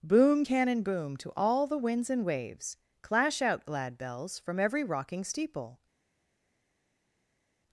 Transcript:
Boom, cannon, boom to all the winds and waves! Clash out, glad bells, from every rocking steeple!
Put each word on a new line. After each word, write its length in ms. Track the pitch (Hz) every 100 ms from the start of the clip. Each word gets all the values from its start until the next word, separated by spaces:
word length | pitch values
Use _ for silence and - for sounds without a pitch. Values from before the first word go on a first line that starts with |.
Boom, 420 | 156 214 277 294
cannon, 400 | 285 262 254 240
boom 340 | 196 185 147 139
to 160 | -
all 320 | - 208 254 285
the 100 | 294
winds 320 | 233 233 240
and 160 | 254
waves! 520 | 180 139 117 - - - _ _
Clash 400 | - 220 247 -
out, 220 | 247 170
glad 340 | - 147 131 123
bells, 400 | 127 123 175 -
from 200 | - 180
every 260 | 208 285
rocking 400 | 247 143 135 180
steeple! 560 | 190 - 302 147 117 123 _ _ _ _ _ _ _ _ _ _ _ _ _ _ _ _ _ _ _